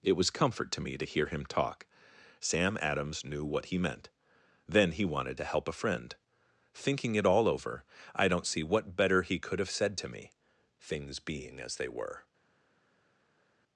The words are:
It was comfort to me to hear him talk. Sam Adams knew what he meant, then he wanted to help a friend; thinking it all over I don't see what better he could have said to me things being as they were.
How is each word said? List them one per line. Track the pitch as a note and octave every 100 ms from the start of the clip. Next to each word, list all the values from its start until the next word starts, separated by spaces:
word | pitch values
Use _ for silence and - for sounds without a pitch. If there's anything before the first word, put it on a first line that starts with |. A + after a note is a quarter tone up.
It | G2
was | F2 F#2
comfort | - C#3+ - -
to | -
me | C#2 C2+
to |
hear | - - D2
him | D2+
talk. | C#2+ - B1 - - _ - - - _
Sam | - E2 F#2 A2
Adams | D#2 C#2+ D2 D2+
knew | C#2 D2
what | D2 D2
he | - F2+
meant, | F2 A#1+ - _ _ _ _ _ -
then | G#2 F#2
he | D#2+
wanted | F#2+ C#2+ B1+ C2+
to |
help | - D#2 -
a | D#2
friend; | A2+ A#1 A#1+ - _ _ _ _ _
thinking | - - C#3 B2 G#2+
it | F#2+
all | G2 G#2+
over | C#2+ - B1+ - - -
I | - G2
don't | F2 -
see | E2+
what | D#2 G#2+ G2+
better | F2 F#2+ F#2
he | F2 F2+
could | - F#2
have | F#2+
said | - G#2 G2
to | C#2
me | A1 - _ _ _ _ _
things | - D2+ C#2 C2+
being | - D2+ - C2
as | A#1+ -
they | B1+
were. | A#1+ G1+ - _ _ _ _ _ _ _ _ _ _ _ _ _ _ _